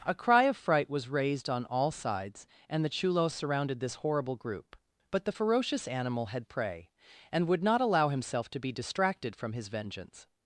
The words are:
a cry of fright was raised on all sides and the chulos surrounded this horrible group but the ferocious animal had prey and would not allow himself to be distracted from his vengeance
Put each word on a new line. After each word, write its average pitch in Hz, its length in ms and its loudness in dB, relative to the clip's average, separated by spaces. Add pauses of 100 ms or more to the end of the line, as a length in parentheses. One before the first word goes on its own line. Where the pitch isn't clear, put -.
a 180 120 0
cry 240 300 6
of 277 120 2
fright 151 320 2
was 135 200 -4
raised 139 380 0
on 123 180 0
all 131 260 0
sides 101 560 -6 (200)
and 156 160 0
the 156 60 0
chulos 175 460 0
surrounded 139 460 -2
this 123 200 -6
horrible 143 340 -2
group 107 400 -8 (360)
but 196 140 -2
the 208 120 -4
ferocious 233 540 0
animal 123 380 -2
had 117 200 -6
prey 95 480 -6 (420)
and 170 160 2
would 175 160 2
not 220 160 4
allow 180 300 4
himself 131 400 -2
to - 100 -8
be 127 140 -4
distracted 131 600 -2
from 110 180 -6
his 113 140 -8
vengeance 104 580 -8 (200)